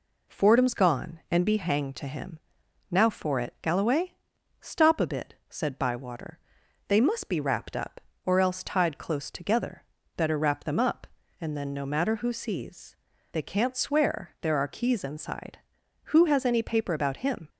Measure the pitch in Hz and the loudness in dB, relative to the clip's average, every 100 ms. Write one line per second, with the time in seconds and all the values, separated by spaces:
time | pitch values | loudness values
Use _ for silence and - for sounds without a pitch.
0 | _ _ _ - 202 233 254 - 185 127 | _ _ _ 2 6 6 4 4 2 2
1 | - 160 _ 175 180 214 170 147 139 135 | -4 -10 _ 0 2 0 0 -2 -2 -6
2 | 135 139 120 156 _ _ _ _ _ 175 | -8 -8 -10 -12 _ _ _ _ _ 2
3 | 220 - 156 131 120 _ 165 180 214 285 | 2 0 -2 -2 -2 _ -2 0 2 0
4 | 359 _ _ _ _ _ - - 320 320 | -2 _ _ _ _ _ -18 4 4 4
5 | 160 135 - - _ - 151 127 131 120 | 0 -2 -6 -16 _ -4 -4 -2 -2 -2
6 | 131 120 - - _ _ _ _ _ 202 | -6 -10 -12 -16 _ _ _ _ _ 4
7 | 269 453 - 160 139 113 - 123 - - | 4 0 -2 -2 0 -2 -2 -8 -8 -12
8 | - _ - 185 185 180 - 190 170 - | -20 _ 0 2 2 -2 -4 0 0 -2
9 | - 147 - - 175 226 180 - _ _ | -4 -4 -4 -10 -2 0 -2 -10 _ _
10 | _ - 160 151 151 143 - 156 247 - | _ -4 0 2 0 0 -2 0 0 -2
11 | - - _ _ 160 147 139 139 139 147 | -14 -20 _ _ -6 -4 -4 -4 -4 -2
12 | 180 220 240 233 - 170 - - - _ | 0 0 -2 -4 -4 -4 -6 -14 -20 _
13 | _ _ _ 160 - 196 247 - - 294 | _ _ _ -8 -2 0 0 -2 0 2
14 | 269 - - _ 160 151 143 - 240 240 | 2 -2 -10 _ -2 0 -2 -2 -2 0
15 | 135 151 - - - - _ _ _ _ | -2 -8 -8 -10 -10 -16 _ _ _ _
16 | - 311 339 285 254 240 226 226 - 156 | 2 4 6 4 2 0 0 -2 0 -2
17 | 143 135 269 233 156 | -2 -2 -4 -4 -8